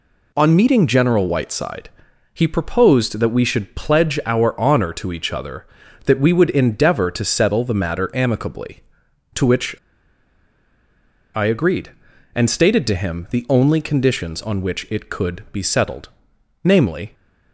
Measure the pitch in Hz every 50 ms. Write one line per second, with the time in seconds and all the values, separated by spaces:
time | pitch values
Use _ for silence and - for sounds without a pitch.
0 | _ _ _ _ _ _ _ 143 151 160 160 175 220 254 277 233 170 110 117 127
1 | 123 123 117 104 95 87 85 80 71 - - - - 50 50 - - - - -
2 | _ _ _ _ _ _ _ - 165 160 - 170 147 - - 240 247 202 143 123
3 | 110 - - 107 117 113 113 123 123 - - 120 101 _ _ - - - 151 156
4 | 170 160 139 - - 113 117 113 113 113 - - 110 131 151 127 92 85 82 -
5 | - 92 85 80 - - - 67 67 71 65 - - _ _ _ - - - _
6 | - - 139 131 139 175 180 170 175 139 - 143 127 120 110 - 143 165 175 127
7 | 92 90 - - 104 - - - - 101 101 117 127 123 110 101 90 85 85 87
8 | 95 - - 127 131 120 110 - - 90 - - - 50 - - _ _ _ _
9 | _ _ _ _ _ _ _ - 139 120 123 123 - - - _ _ _ _ _
10 | _ _ _ _ _ _ _ _ _ _ _ _ _ _ _ _ _ _ _ _
11 | _ _ _ _ _ _ _ 107 104 107 113 - 156 180 185 98 - - - _
12 | _ _ _ _ _ _ _ 120 120 113 - - 165 190 220 226 131 110 101 85
13 | 107 87 82 85 87 - - 123 - - 135 123 131 147 156 160 151 - 151 135
14 | 123 131 120 - - 82 80 - - 110 107 98 92 95 90 - - - 110 104
15 | - _ - - 101 87 87 90 - - - 101 92 - - 131 107 - 62 65
16 | - - _ _ _ _ _ _ _ _ _ _ - 175 196 190 135 87 78 73
17 | 98 107 _ _ _ _ _ _ _ _